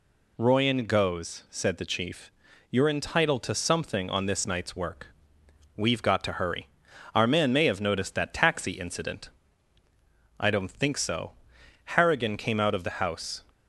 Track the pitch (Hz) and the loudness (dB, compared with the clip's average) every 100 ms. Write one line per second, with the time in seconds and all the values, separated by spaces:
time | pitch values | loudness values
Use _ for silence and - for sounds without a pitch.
0 | _ _ _ - 117 131 135 131 107 107 | _ _ _ 0 4 4 4 0 2 4
1 | 95 87 85 - _ - 107 87 90 - | 4 0 -8 -14 _ -4 -2 -2 -6 -6
2 | 90 - - _ _ - _ 120 151 147 | -6 -10 -18 _ _ -20 _ 2 2 0
3 | - 170 156 131 - - - 165 - 104 | -2 0 2 0 -2 -4 2 0 0 -4
4 | 90 95 98 95 - 90 - - 85 - | -2 -2 0 -2 -2 -4 -4 -6 -6 -8
5 | - _ _ _ _ _ - - 110 120 | -20 _ _ _ _ _ -20 -2 0 2
6 | 104 95 - 85 90 - - _ _ - | 2 0 -2 -4 -4 -4 -10 _ _ -20
7 | - 110 113 156 139 135 156 95 104 98 | -2 4 4 4 4 4 2 2 0 0
8 | 95 - 85 - 165 - 98 90 87 - | -2 -4 -4 2 2 2 -8 -6 -8 -6
9 | 80 - - _ _ _ _ _ _ _ | -8 -10 -14 _ _ _ _ _ _ _
10 | _ _ _ _ 104 104 95 - 143 135 | _ _ _ _ 0 0 -2 -2 -2 0
11 | - 85 95 - - - - _ - - | -4 -4 -6 -14 -20 -20 -20 _ -2 2
12 | 170 143 113 104 - 107 104 101 90 - | 4 2 -2 -4 -2 0 0 0 -6 -4
13 | 92 82 - - _ _ | -4 -4 -10 -12 _ _